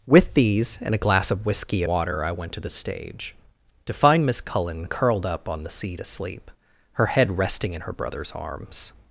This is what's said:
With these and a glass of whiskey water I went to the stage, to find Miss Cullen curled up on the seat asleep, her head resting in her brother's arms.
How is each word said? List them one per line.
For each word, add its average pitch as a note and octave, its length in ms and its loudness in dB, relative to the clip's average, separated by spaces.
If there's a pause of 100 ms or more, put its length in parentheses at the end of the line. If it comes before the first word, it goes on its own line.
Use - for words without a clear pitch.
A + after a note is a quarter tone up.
With D#3 260 8
these A2+ 480 2
and A2 140 -2
a - 20 -2
glass F#2+ 340 2
of G#2 140 -4
whiskey G#2 400 0
water E2+ 380 -2
I E2+ 80 -2
went E2+ 220 -8
to - 60 -10
the F2+ 100 -8
stage, - 640 -6 (520)
to - 80 -6
find D3+ 320 6
Miss B2 140 0
Cullen E2+ 460 -4
curled G#2+ 380 0
up F2 240 -4
on D#2+ 140 -6
the D#2 80 -10
seat F2+ 300 -4
asleep, - 500 -8 (420)
her A#2 140 2
head F#2+ 320 2
resting F#2+ 340 0
in D#2+ 100 -10
her - 100 -10
brother's - 400 -8
arms. - 600 -8 (180)